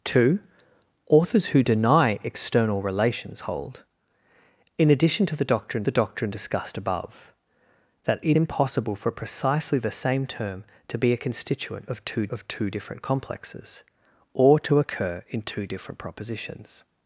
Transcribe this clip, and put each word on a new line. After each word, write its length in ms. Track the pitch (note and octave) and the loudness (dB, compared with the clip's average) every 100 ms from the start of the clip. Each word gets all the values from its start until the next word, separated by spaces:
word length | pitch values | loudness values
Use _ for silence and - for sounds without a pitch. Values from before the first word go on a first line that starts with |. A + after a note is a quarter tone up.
Two, 360 | - B2+ A#2+ F#3+ - _ _ _ _ _ _ | 4 4 4 2 -4 _ _ _ _ _ _
Authors 400 | D3+ F3 G#3+ - | 4 6 2 4
who 140 | C#3 | 2
deny 600 | B2 A2 A2+ D#3 B2+ G2+ | 4 4 6 6 4 0
external 600 | A#2 - - B2 A2+ G2+ | -4 -4 0 2 2 0
relations 580 | G2 F#2+ A#2 A#2 - - | -2 0 0 0 -10 -12
hold, 420 | - D#2+ F#2 - _ _ _ _ _ _ _ _ _ - | -6 -6 -8 -14 _ _ _ _ _ _ _ _ _ 2
in 140 | D#3 | 4
addition 340 | C#3 E3 - | 6 4 2
to 100 | F#3+ | -2
the 140 | D3+ C#3 | 0 0
doctrine 340 | A2+ - A2 | 0 0 -4
the 140 | G#2 B2 | 0 0
doctrine 340 | G#2+ - G#2+ | 0 -2 -6
discussed 480 | G2 - G2 - - | -4 -4 -4 -4 -6
above, 540 | G2 F2+ - - - _ _ _ _ _ _ _ | -4 -4 -6 -16 -20 _ _ _ _ _ _ _
that 160 | - G#2+ | -4 -2
it 160 | D#3+ | 2
impossible 600 | D3+ D#3+ - C3+ - A2 G2+ | 2 2 0 0 0 -2 -4
for 140 | A#2+ | -4
precisely 680 | - G#2+ - C3 D3 - C3+ | -4 -4 -2 0 0 0 -2
the 120 | A2+ | -2
same 360 | - C3+ C3+ C3+ | -2 0 0 -2
term 380 | - G#2+ F#2+ - _ - | -6 -6 -8 -16 _ -10
to 80 | A#2 | 0
be 160 | A#2+ | 2
a 40 | A#2+ | 2
constituent 680 | B2+ A#2 - B2+ - G2+ - | -2 -4 -2 -4 -4 -10 -8
of 160 | A#2+ | -8
two 240 | - - G#2 | -6 -4 -4
of 160 | A2+ - | -6 -10
two 260 | - G#2 | -4 -4
different 320 | G2+ - - | -4 -10 -12
complexes, 800 | - C3+ - - - - - - _ _ _ _ _ | -4 -4 -4 -10 -10 -12 -10 -10 _ _ _ _ _
or 280 | - C3 D3+ | 4 6 6
to 180 | - D3 | 4 2
occur 460 | C#3+ - F#2 F2 _ | 2 -4 -6 -6 _
in 120 | A2+ | -6
two 240 | - - G2 | -6 -8 -6
different 320 | F#2+ - F#2 | -8 -10 -12
propositions. 880 | F2+ - G#2+ A2 - - - - _ _ | -14 -12 -10 -8 -10 -12 -10 -12 _ _